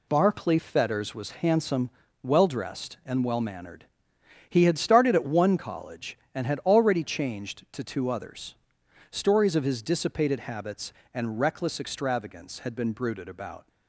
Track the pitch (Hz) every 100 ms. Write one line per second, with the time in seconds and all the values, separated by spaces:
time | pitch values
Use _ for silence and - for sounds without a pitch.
0 | _ 147 190 - - 160 - 151 117 107
1 | 104 117 104 - 170 160 - 131 123 _
2 | _ _ 127 151 190 123 90 95 - -
3 | - 127 123 120 110 92 87 85 - _
4 | _ _ _ - _ 175 175 156 - 226
5 | 254 180 139 165 190 190 - 85 85 85
6 | - - _ 135 123 143 185 214 220 180
7 | 151 - 139 104 98 - _ - 131 143
8 | 123 117 - - - _ _ _ _ _
9 | _ - 202 208 208 156 135 123 107 170
10 | 165 - 151 131 - 110 104 104 - _
11 | _ 127 117 110 147 - 170 - 139 -
12 | 135 123 104 85 - - 127 117 117 113
13 | 123 107 90 90 95 82 _ _